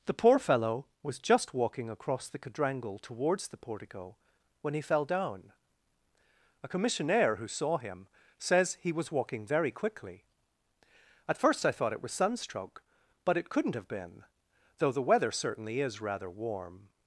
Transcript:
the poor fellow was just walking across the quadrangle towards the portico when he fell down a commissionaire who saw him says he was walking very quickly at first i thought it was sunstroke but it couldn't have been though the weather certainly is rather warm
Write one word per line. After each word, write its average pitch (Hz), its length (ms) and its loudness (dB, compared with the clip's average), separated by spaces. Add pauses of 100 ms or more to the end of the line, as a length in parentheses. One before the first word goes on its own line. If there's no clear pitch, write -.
the 175 80 0
poor 254 240 8
fellow 117 480 2 (160)
was 139 160 -6
just - 340 4
walking 117 360 -2
across 123 380 -4
the - 120 -12
quadrangle 123 580 -4
towards 139 520 -4
the - 80 -14
portico 101 580 -12 (480)
when 147 100 -2
he 151 80 -2
fell 147 240 2
down 131 460 -4 (1120)
a - 60 -10
commissionaire 180 720 2
who 110 100 -8
saw 151 300 -2
him 95 300 -10 (300)
says 180 440 2
he 170 120 0
was 156 180 -4
walking 123 340 -2
very 147 260 2
quickly 101 520 -6 (1040)
at 160 100 0
first - 280 4
i 147 60 6
thought 117 220 0
it 104 80 -6
was - 120 -8
sunstroke 185 680 -2 (440)
but 175 120 4
it 175 120 -4
couldn't 285 260 0
have 107 140 -6
been 95 340 -8 (560)
though 143 140 4
the 131 100 -2
weather 143 300 4
certainly 113 480 -4
is 117 200 -4
rather 98 300 -4
warm 98 600 -8 (160)